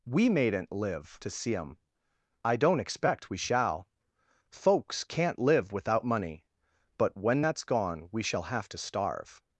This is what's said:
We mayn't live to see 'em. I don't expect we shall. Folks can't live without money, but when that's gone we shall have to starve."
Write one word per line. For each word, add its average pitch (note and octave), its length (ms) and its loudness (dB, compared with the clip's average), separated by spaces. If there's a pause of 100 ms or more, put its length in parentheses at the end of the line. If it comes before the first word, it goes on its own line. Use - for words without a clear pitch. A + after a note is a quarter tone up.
We F3+ 240 2
mayn't A#2 420 2
live F#2 480 -6
to G2+ 100 -8
see - 260 -4
'em. D2+ 220 -8 (680)
I A#2+ 120 2
don't D3 240 4
expect - 500 -2
we F#2+ 60 -4
shall. G2+ 500 0 (640)
Folks - 540 0
can't E3 360 -2
live A#2+ 340 2
without A2 320 0
money, G2 420 -4 (520)
but G#2+ 180 2
when A#2 260 2
that's D#3 240 -2
gone F2+ 480 -2
we A2 100 -2
shall G2 200 -2
have G#2 260 -6
to - 100 -12
starve." C#2 600 -6 (200)